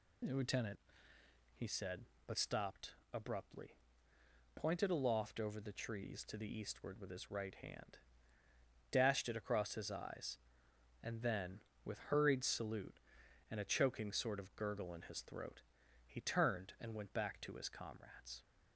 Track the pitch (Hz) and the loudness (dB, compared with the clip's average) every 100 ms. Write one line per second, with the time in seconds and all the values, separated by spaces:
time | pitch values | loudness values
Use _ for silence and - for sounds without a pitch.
0 | _ - 214 135 127 131 110 101 _ - | _ -6 -2 0 2 2 0 -4 _ -20
1 | - - - - - - 110 - 95 92 | -20 -20 -20 -20 -20 -6 -4 -2 -2 -4
2 | 117 - - 110 - 113 101 - - - | -8 -18 -4 -2 2 2 0 -4 -16 -16
3 | _ 117 107 104 - - 98 - - - | _ -6 -2 -4 -4 -12 -12 -16 -20 -20
4 | _ - - - - - 156 175 196 151 | _ -20 -20 -20 -16 -2 0 4 4 6
5 | 131 110 107 - 107 104 104 - - 104 | 6 4 2 -2 -2 -2 -6 -6 -4 -4
6 | 101 98 - 107 107 107 104 - 95 95 | -4 -8 -6 -4 -4 -4 -4 -6 -8 -8
7 | 95 90 - 101 98 - 52 50 - - | -8 -8 -4 -2 -2 -6 -10 -10 -12 -18
8 | - - - - - - - - - 127 | -20 -20 -20 -20 -20 -20 -20 -20 2 6
9 | 131 135 - 113 - 113 104 - 104 95 | 8 6 0 -4 2 2 2 -2 -2 -4
10 | 98 - - - - - - _ - - | -4 -6 -8 -10 -16 -20 -20 _ -20 -8
11 | 123 113 120 107 90 95 - _ - 104 | -6 0 2 2 0 -6 -14 _ -8 -6
12 | - 147 147 135 - - 110 110 95 - | 2 6 8 6 4 0 0 0 -4 -10
13 | - - - - - 107 101 - 135 - | -20 -20 -20 -20 -6 -4 0 4 4 4
14 | 107 - 117 101 95 - 107 101 90 85 | -2 0 0 -2 -6 -2 -2 0 -4 -6
15 | - 82 - - 87 - - _ - - | -6 -10 -6 -6 -6 -8 -20 _ -20 -20
16 | - 123 - 180 143 95 95 - 113 107 | -8 -4 0 4 4 4 -6 -8 -6 -4
17 | 101 117 104 - - - - - 87 62 | -2 0 -2 -4 -8 -6 -8 -8 -10 -10
18 | - - - - - _ - | -14 -16 -14 -14 -14 _ -20